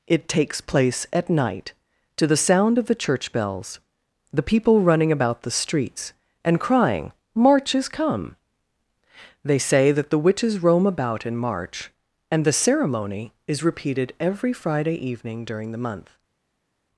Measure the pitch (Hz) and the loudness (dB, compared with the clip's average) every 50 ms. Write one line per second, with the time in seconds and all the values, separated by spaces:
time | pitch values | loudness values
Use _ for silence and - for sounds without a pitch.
0 | _ - 165 151 - - - 165 143 - - - - - - 147 127 127 120 - | _ 0 -2 -2 0 -2 -2 -2 0 -2 -4 -12 -8 -2 0 2 2 2 0 -4
1 | - - - 175 - - 175 151 131 110 95 98 - - _ _ _ _ _ _ | -8 -4 -4 -4 -2 0 0 0 0 -2 -4 -8 -14 -16 _ _ _ _ _ _
2 | _ _ _ - 160 147 156 143 - - 185 185 202 226 233 247 226 - 226 - | _ _ _ -2 2 2 2 2 4 4 4 4 4 4 2 0 0 0 -2 -2
3 | - - 135 123 - - - 120 107 101 98 92 - - - - _ _ _ _ | 0 -2 -2 -2 -4 -6 -4 -4 -4 -4 -6 -8 -10 -14 -18 -18 _ _ _ _
4 | _ _ _ _ _ _ - 143 - - 214 226 - 233 220 214 185 175 160 160 | _ _ _ _ _ _ -4 -4 0 0 0 2 4 4 4 6 6 4 4 4
5 | 160 160 156 139 131 117 120 _ - 120 - - - - - 151 120 - _ - | 4 2 2 0 0 -2 -2 _ -6 -6 -6 -4 -4 -2 -2 -2 -2 -2 _ -12
6 | - - _ _ _ _ _ _ _ 165 170 160 - - 262 254 214 139 101 80 | -14 -14 _ _ _ _ _ _ _ 0 0 0 2 2 2 2 4 2 0 -2
7 | 69 - _ _ _ _ _ 226 233 269 285 269 269 - - 269 262 - - - | -4 -10 _ _ _ _ _ 4 6 6 6 4 2 0 -2 -2 -4 -4 -6 -4
8 | 320 302 - 101 80 58 - _ _ _ _ _ _ _ _ _ _ _ _ _ | -2 -2 -2 -4 -6 -8 -12 _ _ _ _ _ _ _ _ _ _ _ _ _
9 | _ _ _ - - - _ _ _ 143 143 131 - - 147 135 135 143 147 147 | _ _ _ -20 -20 -20 _ _ _ 0 0 0 2 2 4 6 6 6 4 2
10 | 143 _ 156 151 151 180 196 - 240 226 208 190 165 170 170 175 190 202 185 151 | 0 _ 0 2 4 2 2 2 -2 -2 -2 2 4 4 4 4 4 0 0 -2
11 | 127 120 113 110 - 117 117 117 120 120 104 87 87 - - - - - _ _ | -4 -4 -4 -4 -6 -6 -4 -4 -4 -4 -4 -4 -6 -8 -12 -14 -16 -16 _ _
12 | _ _ _ _ _ _ 160 160 151 156 143 - - 240 269 311 269 160 123 110 | _ _ _ _ _ _ -2 2 2 2 2 2 2 2 2 2 0 -2 -2 -4
13 | 104 101 98 101 113 - _ _ _ - 151 135 156 170 160 - - 147 131 131 | -4 -6 -8 -8 -10 -12 _ _ _ -8 -6 -2 -2 -2 -2 -2 -6 -4 -2 -2
14 | 127 127 - _ 165 180 196 202 - 247 247 - - 170 151 147 156 165 165 - | -4 -6 -6 _ -4 -4 -2 -2 -4 -4 -4 -4 -4 -2 -2 -2 -2 -2 -4 -4
15 | - 127 120 110 - 117 113 117 117 110 113 107 110 110 113 117 123 120 104 92 | -6 -8 -8 -8 -8 -10 -10 -10 -8 -8 -8 -8 -8 -8 -8 -6 -6 -8 -8 -10
16 | - _ _ _ _ _ _ _ _ _ _ _ _ _ _ _ _ _ _ | -14 _ _ _ _ _ _ _ _ _ _ _ _ _ _ _ _ _ _